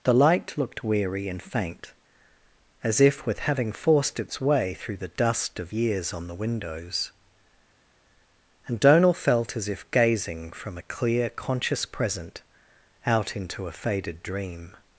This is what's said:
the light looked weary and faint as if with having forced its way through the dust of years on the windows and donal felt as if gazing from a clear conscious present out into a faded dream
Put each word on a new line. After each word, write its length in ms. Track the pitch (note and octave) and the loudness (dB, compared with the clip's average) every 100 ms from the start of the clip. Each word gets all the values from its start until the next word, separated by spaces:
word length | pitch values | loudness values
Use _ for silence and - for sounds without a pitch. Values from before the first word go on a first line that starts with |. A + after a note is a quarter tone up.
the 100 | - | 4
light 420 | B2 D3 F#3 - - | 6 6 4 -2 -6
looked 260 | B2+ - | -6 -4
weary 460 | A2 G#2+ F#2+ G2 G2 | 0 0 0 -2 -4
and 120 | F#2 | -6
faint 520 | - B2 F2 E2+ - _ _ _ _ _ _ _ _ _ | -4 -4 -4 -8 -18 _ _ _ _ _ _ _ _ _
as 160 | A#2 A2+ | -2 6
if 280 | C#3 - - | 6 4 -4
with 120 | G#2 | -2
having 320 | - C3 A2+ | -2 -2 -2
forced 480 | - - D3+ C3+ - | -2 4 4 2 -4
its 220 | G2+ - | -6 -2
way 320 | C3+ C#3+ F#2+ | 0 2 0
through 240 | F2 - G2 | -4 -8 -6
the 160 | F2+ | -6
dust 460 | - A#2 A2+ - - | 0 2 2 -4 -8
of 160 | F2 | -6
years 400 | A2 A#2 G2 E2 | -2 0 0 -4
on 160 | F2 E2+ | -6 -8
the 100 | F2 | -4
windows 720 | A2 A#2 E2+ D#2+ E2+ - - _ _ _ _ _ _ _ _ _ _ _ _ _ _ _ - | -4 -4 -6 -8 -6 -6 -8 _ _ _ _ _ _ _ _ _ _ _ _ _ _ _ -6
and 140 | A#2 | 4
donal 320 | C3+ D#3+ F3+ | 8 8 6
felt 420 | E3+ - A#2+ A#2 | 4 2 2 0
as 140 | A#2+ G2+ | -6 -6
if 200 | F#2+ - | -6 0
gazing 580 | B2+ A#2 A2+ - E2 E2 | 4 4 2 -2 -8 -10
from 260 | - G#2+ F2 | -10 -10 -10
a 120 | - | -12
clear 400 | - A#2+ A#2+ A#2 | -4 0 0 -2
conscious 560 | - - B2+ - C#3 | -4 -4 -4 -2 -4
present 580 | - - A2 F#2 E2+ - _ _ _ _ _ _ - | -6 -4 -2 -2 -10 -14 _ _ _ _ _ _ 2
out 300 | A2+ G#2 G#2 | 2 0 -6
into 320 | F#2 - F#2 | -8 -6 -8
a 40 | |
faded 500 | - A#2 G2+ F#2 E2 | -6 -2 -2 -4 -10
dream 520 | - G2 F#2+ E2+ E2+ - _ | -8 -6 -6 -10 -14 -18 _